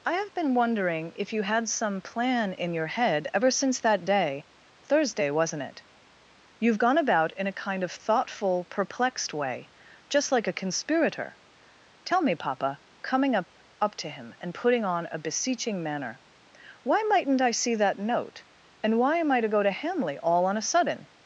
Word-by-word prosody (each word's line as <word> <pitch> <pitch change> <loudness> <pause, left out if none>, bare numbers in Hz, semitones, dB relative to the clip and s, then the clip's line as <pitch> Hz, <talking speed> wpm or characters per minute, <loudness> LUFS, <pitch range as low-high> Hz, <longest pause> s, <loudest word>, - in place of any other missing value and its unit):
I - - 0
have 395 +2 -3
been 300 -8 0
wondering 185 -9 0
if 205 - -6
you 215 -1 -1
had 220 +2 0
some 210 -4 -1
plan 235 -1 -1
in 175 -2 -4
your 160 -1 -2
head 225 -6 +1
ever 255 +7 +4
since 260 0 +2
that 210 -7 +2
day. 170 -7 +1 0.4
Thursday, 280 - +2
wasn't 160 -1 0
it? - - -13 0.8
You've 230 -1 +3
gone 245 +8 +4
about 165 - +3
in 195 0 -4
a 195 - -5
kind 190 -2 -3
of 175 - -3
thoughtful, 195 -6 -1
perplexed 245 +6 -2
way, - - -5 0.4
just 285 0 +2
like 235 -7 +2
a 185 - 0
conspirator. 290 - -1 0.7
Tell 360 +2 +2
me, 175 - +2
papa" 135 -1 -4 0.2
coming 260 -1 +1
up 185 -4 -1 0.3
up 210 0 +1
to 160 - -7
him, 120 -6 -14
and 175 0 -8
putting 245 +2 +2
on 170 -2 -2
a - - -7
beseeching 210 +6 -2
manner 150 -2 -6 0.6
"why 315 - +3
mightn't 280 -10 +3
I 250 - +5
see 235 +1 +1
that 205 -4 +2
note? 215 +4 -3 0.4
and 220 +1 +2
why 275 +7 +4
am 325 -4 +1
I 250 -2 +4
to 220 - 0
go 210 -1 +3
to 200 - +3
Hamley 280 - -3
all 175 +2 +3
on 195 +3 +1
a 220 - -2
sudden?" 345 0 +1
215 Hz, 185 wpm, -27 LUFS, 175-255 Hz, 0.8 s, I